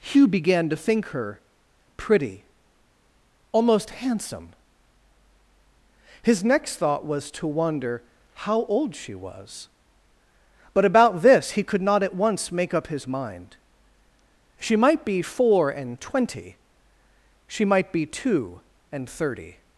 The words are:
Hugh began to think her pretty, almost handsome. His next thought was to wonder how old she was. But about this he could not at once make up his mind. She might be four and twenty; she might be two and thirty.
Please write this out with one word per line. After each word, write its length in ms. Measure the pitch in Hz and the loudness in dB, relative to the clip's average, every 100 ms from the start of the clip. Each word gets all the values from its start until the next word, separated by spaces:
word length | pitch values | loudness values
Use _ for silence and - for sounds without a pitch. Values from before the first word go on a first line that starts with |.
Hugh 260 | - 277 269 | 4 6 6
began 400 | 185 156 175 165 | 4 2 2 0
to 60 | |
think 320 | 156 - 220 - | -2 0 -2 -2
her 300 | 139 104 101 _ _ _ _ _ | -8 -8 -12 _ _ _ _ _
pretty, 500 | - - 208 123 95 _ _ _ _ _ _ _ _ _ _ _ | -16 2 2 2 -10 _ _ _ _ _ _ _ _ _ _ _
almost 400 | 220 233 214 - | 0 4 2 0
handsome. 640 | - 254 220 - 95 85 - _ _ _ _ _ _ _ _ _ _ _ _ _ _ _ - | -8 -4 -4 -6 -12 -16 -20 _ _ _ _ _ _ _ _ _ _ _ _ _ _ _ -2
His 200 | - 208 | 0 2
next 320 | 214 294 - | 2 0 -2
thought 300 | - 156 143 | -4 -2 -2
was 240 | 151 143 135 | -4 -8 -8
to 160 | - 160 | -8 -6
wonder 560 | 151 165 151 123 120 _ _ _ | -2 -2 -2 -6 -8 _ _ _
how 320 | - 202 220 | -12 -2 -2
old 300 | 240 214 294 | 0 -2 -2
she 180 | - - | -8 -14
was. 560 | 95 92 95 101 - - _ _ _ _ _ _ _ _ _ - | -12 -14 -16 -18 -18 -20 _ _ _ _ _ _ _ _ _ -2
But 120 | 196 | 2
about 360 | 196 220 233 180 | 6 6 6 6
this 300 | 214 254 - | 6 6 4
he 120 | - | -4
could 180 | 190 196 | -2 -2
not 200 | 190 202 | 2 0
at 140 | 190 | 0
once 360 | 180 214 190 - | 0 0 -2 -4
make 220 | 175 180 | -4 -2
up 140 | 170 - | -2 -4
his 200 | 147 131 | -8 -6
mind. 500 | 131 120 90 90 - _ _ _ _ _ _ _ _ _ _ | -8 -8 -12 -18 -20 _ _ _ _ _ _ _ _ _ _
She 160 | - | -2
might 300 | 220 254 320 | 4 4 2
be 160 | - 190 | -2 -4
four 500 | 165 - 240 196 139 | -4 0 4 4 2
and 300 | 139 127 120 | -2 -10 -12
twenty; 580 | - 269 240 107 87 - _ _ _ _ _ _ _ _ _ | -6 -4 -4 -6 -16 -20 _ _ _ _ _ _ _ _ _
she 180 | - | -2
might 280 | 202 196 185 | 2 2 2
be 140 | 165 151 | -4 -4
two 540 | - 262 175 95 85 _ _ _ | -4 0 0 -2 -14 _ _ _
and 160 | 139 123 | -12 -12
thirty. 500 | - 151 110 82 - _ | -6 -6 -6 -14 -20 _